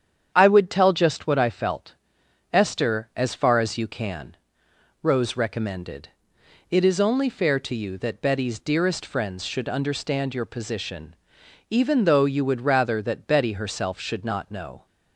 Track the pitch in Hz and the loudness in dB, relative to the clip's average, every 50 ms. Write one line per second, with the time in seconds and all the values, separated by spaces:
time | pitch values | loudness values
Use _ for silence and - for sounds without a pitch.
0 | _ _ _ _ _ _ _ 185 190 202 202 208 190 180 - 196 190 190 180 - | _ _ _ _ _ _ _ 6 6 8 8 6 4 4 2 4 4 4 6 4
1 | 180 156 - - - - 143 135 123 117 - - 120 95 82 69 _ - _ _ | 2 2 2 -2 -2 0 2 2 2 0 0 -2 -4 -4 -4 -4 _ -20 _ _
2 | _ _ _ _ _ _ _ _ _ _ - 180 208 - - - 151 120 110 110 | _ _ _ _ _ _ _ _ _ _ 2 2 2 2 0 -2 0 0 0 -2
3 | 110 _ _ - 127 127 - - - 127 120 117 113 110 - 117 113 107 - - | -6 _ _ -4 -4 -4 -2 0 2 4 4 4 2 0 -2 -6 -6 -6 -6 -8
4 | 117 101 90 80 67 78 - _ _ _ _ _ _ _ _ _ _ _ _ _ | -6 -6 -6 -8 -10 -14 -20 _ _ _ _ _ _ _ _ _ _ _ _ _
5 | - 160 139 127 123 113 - 123 113 107 - 117 110 104 95 90 87 87 73 71 | 0 0 2 2 0 -2 -2 -2 -4 -2 -2 -4 -4 -4 -6 -8 -10 -10 -12 -14
6 | - - _ _ _ _ _ _ _ _ - _ _ _ - 185 180 190 180 175 | -16 -20 _ _ _ _ _ _ _ _ -20 _ _ _ 0 4 4 4 2 2
7 | 202 214 247 262 277 254 - - 185 151 139 131 - - 127 113 107 95 92 95 | 0 2 2 0 0 -2 -2 0 0 0 0 0 -2 -4 -6 -4 -4 -6 -6 -4
8 | - 117 101 _ - 135 139 135 131 123 113 110 _ - 147 160 175 185 170 - | -6 -6 -6 _ -2 -2 0 0 -2 -4 -4 -6 _ -2 0 0 0 0 -2 -4
9 | - - - 131 110 98 92 92 - - - 131 120 127 117 139 139 143 143 - | -10 -6 -4 -4 -4 -4 -6 -8 -10 -6 -6 -6 -6 -4 -4 -4 -4 -4 -4 -6
10 | - - 143 135 139 135 120 127 117 - - 127 110 - 117 101 - - 92 80 | -4 -4 -4 -2 -2 -4 -4 -6 -6 -6 -6 -10 -6 -6 -6 -6 -6 -8 -10 -12
11 | 78 82 85 _ _ _ _ _ - - - _ _ _ 214 240 262 247 302 262 | -12 -16 -18 _ _ _ _ _ -20 -20 -20 _ _ _ 0 0 2 2 2 2
12 | 208 170 151 139 139 143 135 143 139 131 135 117 120 143 135 131 127 113 113 110 | 4 6 6 6 4 2 2 0 0 0 -2 -2 0 2 2 2 2 0 -2 -2
13 | 104 120 110 - - - 151 147 127 113 104 95 110 101 - - 104 92 92 - | -2 -4 -6 -6 -2 0 0 2 2 0 -4 -4 -8 -8 -6 -4 -4 -6 -6 -8
14 | - - 120 98 98 113 107 98 - _ 107 98 82 69 65 67 _ _ _ _ | -8 -8 -8 -6 -4 -4 -6 -6 -6 _ -12 -10 -10 -12 -14 -18 _ _ _ _
15 | _ _ _ | _ _ _